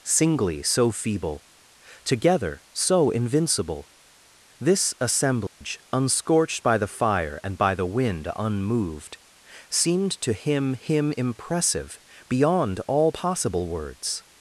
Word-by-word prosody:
Singly 145 - +2
so 120 - +4
feeble, 105 -9 -5 0.6
together 170 +9 +1
so 185 -3 +4
invincible, 135 +6 0 0.7
this 185 +3 +3
assemblage, 125 -3 0
unscorched 135 +6 +2
by 115 -2 +4
the 105 -2 -3
fire 80 -9 -1
and 95 -1 -7
by 95 0 +3
the 95 -1 -2
wind 95 -5 -2
unmoved, 100 -6 -3 0.5
seemed 185 +3 +2
to 120 - 0
him 135 +5 -1
him 150 +3 -1
impressive 125 +8 -1 0.3
beyond 145 - +2
all 155 +4 +3
possible 155 - -2
words. 75 -6 -5
120 Hz, 110 wpm, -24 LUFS, 95-155 Hz, 0.7 s, so